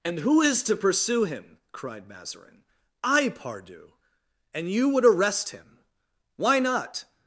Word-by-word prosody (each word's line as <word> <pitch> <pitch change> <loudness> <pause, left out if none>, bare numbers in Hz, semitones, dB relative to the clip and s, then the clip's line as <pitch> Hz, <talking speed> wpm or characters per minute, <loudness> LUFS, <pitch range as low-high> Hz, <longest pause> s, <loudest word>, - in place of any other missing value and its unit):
"And 170 -1 -6
who 295 - +3
is 280 -5 +2
to 215 - 0
pursue 200 +4 0
him?" - - -13
cried - - -14
Mazarin. - - -16 0.4
"I, 270 0 +2
pardieu!" 100 - -16 0.6
"And 165 +4 -7
you 255 +6 +1
would 260 -2 0
arrest 205 -2 +3
him?" - - -21 0.6
"Why 270 0 +2
not?" 255 -1 -4
225 Hz, 140 wpm, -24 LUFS, 190-255 Hz, 0.6 s, who